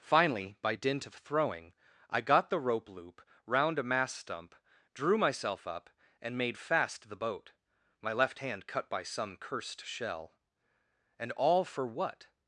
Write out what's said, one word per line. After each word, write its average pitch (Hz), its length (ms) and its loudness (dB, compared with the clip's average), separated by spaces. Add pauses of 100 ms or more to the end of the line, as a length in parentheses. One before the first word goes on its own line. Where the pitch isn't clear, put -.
Finally, 123 600 4
by 110 100 2
dint 131 340 0
of 113 80 -16
throwing, 98 600 -2 (360)
I 120 120 0
got 143 280 6
the 180 100 0
rope 120 300 0
loop 90 320 -16 (240)
round 147 320 2
a 139 60 -2
mast 127 320 0
stump, 85 400 -12 (380)
drew 139 240 2
myself 123 500 0
up, 87 220 -8 (320)
and 120 160 -4
made 120 200 0
fast - 520 0
the 104 80 -10
boat, 107 340 -4 (500)
my 110 120 -2
left 123 260 2
hand 110 260 -6
cut - 240 -4
by 92 140 -2
some 101 320 -6
cursed - 500 -10
shell: 85 460 -6 (880)
and 117 140 -6
all 170 320 4
for 135 200 -4
what? 127 440 -6 (180)